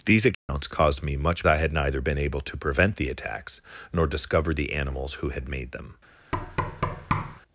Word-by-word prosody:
These 110 +1 +8
accounts 70 +1 +1
caused 75 -2 +3
me 70 -2 -2
much 85 +5 0
I 75 -3 +7
had 80 0 +1
neither 70 -3 0
been 70 +3 0
able 70 -1 -2
to - - -6
prevent 100 +3 +3
the - - -2
attacks, - - -5 0.3
nor 80 -2 +3
discover 80 +3 +3
the 75 -1 -2
animals 70 -1 -2
who - - -4
had 70 -2 -7
made 65 -3 -7
them. - - -12
70 Hz, 175 wpm, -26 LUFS, 70-80 Hz, 0.3 s, These